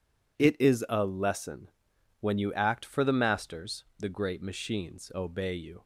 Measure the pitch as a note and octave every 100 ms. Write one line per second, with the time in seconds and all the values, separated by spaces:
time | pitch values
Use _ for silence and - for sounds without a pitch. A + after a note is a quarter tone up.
0 | _ _ _ - D3 D3+ C3+ A#2+ - A2
1 | G2 F#2+ G2 G2 - C2+ - _ _ _
2 | _ _ G#2 G#2 G2+ - G#2 A#2 - -
3 | C#3 C3 A2+ G2+ - E2 E2+ - _ _
4 | G#2 F#2 G2 F2 F#2+ - - G#2+ E2 F2
5 | - F#2+ F2+ F2+ F#2+ F2+ D#2+ E2+